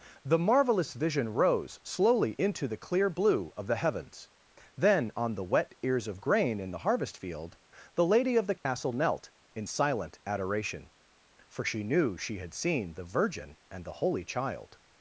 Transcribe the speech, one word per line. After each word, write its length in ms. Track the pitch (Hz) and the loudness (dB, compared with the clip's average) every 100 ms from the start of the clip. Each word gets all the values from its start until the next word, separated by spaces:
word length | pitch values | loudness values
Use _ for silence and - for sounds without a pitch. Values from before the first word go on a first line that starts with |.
| - - | -20 -14
The 140 | 135 160 | 2 4
marvelous 560 | 175 262 254 208 156 | 6 4 4 2 0
vision 340 | 120 160 143 113 | -2 0 0 0
rose 500 | 107 180 113 69 - | 2 4 4 -2 -12
slowly 480 | - - 208 247 123 - | -10 2 4 4 2 0
into 280 | 202 - 131 | -2 0 -4
the 160 | 107 | -4
clear 240 | - 180 196 | -2 0 0
blue 460 | 170 208 135 80 | 2 2 2 -2
of 120 | - 101 | -8 -2
the 80 | |
heavens. 560 | 117 160 101 - - - _ _ - - | 0 0 -2 -10 -16 -20 _ _ -20 -18
Then 360 | - 185 185 113 | 2 4 4 2
on 200 | - 117 | -2 -2
the 80 | 98 | -2
wet 320 | 92 135 - - | 2 0 0 -4
ears 240 | 131 127 107 | 0 0 -2
of 120 | 95 | -6
grain 400 | 127 214 147 107 | 0 2 2 0
in 120 | 95 | -4
the 100 | 87 | -4
harvest 340 | 139 240 151 | 0 0 -2
field 440 | - 92 78 85 - _ - - | -8 -8 -8 -10 -14 _ -20 -6
the 120 | - | 0
lady 300 | 170 220 254 | 4 4 4
of 120 | 233 196 | 2 2
the 80 | |
castle 400 | 190 139 127 135 | -2 -2 -2 -2
knelt 380 | 120 156 80 - _ _ 113 | 0 0 0 -6 _ _ -8
in 120 | |
silent 540 | 104 - 147 120 80 - - | -6 0 0 0 -4 -10 -4
adoration, 640 | 101 92 104 104 82 73 _ _ _ _ _ _ | -2 0 -2 -2 -8 -14 _ _ _ _ _ _
for 160 | - | -6
she 180 | 117 110 | -4 -4
knew 320 | 104 160 135 | 0 2 2
she 220 | 87 - 101 | -2 -8 -8
had 160 | 90 | -8
seen 400 | - 170 151 92 | -4 -2 -2 -4
the 120 | 82 | -8
Virgin 520 | 87 110 208 151 73 73 _ | -4 -2 -2 -4 -12 -18 _
and 140 | 92 | -12
the 200 | 82 - | -12 -4
Holy 180 | 180 127 | -2 -2
Child. 540 | 85 123 131 71 50 - _ _ | -4 -4 -4 -6 -12 -20 _ _